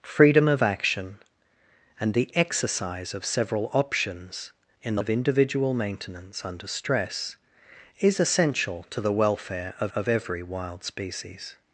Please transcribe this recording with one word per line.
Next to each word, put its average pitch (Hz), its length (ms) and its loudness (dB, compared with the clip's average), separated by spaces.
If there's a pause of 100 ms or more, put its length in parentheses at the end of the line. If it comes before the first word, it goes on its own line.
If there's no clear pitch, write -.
Freedom 151 460 8
of 143 140 4
action, 98 560 0 (800)
and 110 140 0
the 120 220 2
exercise 92 760 -2
of 98 120 -8
several 110 480 -2
options 92 760 -2 (320)
in 110 140 -2
the 104 80 0
of 107 120 -2
individual 131 640 2
maintenance 95 720 -6
under 92 240 -10
stress, - 680 -4 (640)
is 196 200 4
essential 135 680 0
to - 100 -6
the 104 120 0
welfare 101 680 0
of 104 140 -2
of 107 140 -2
every 98 340 -2
wild 90 420 -8
species. - 720 -10 (180)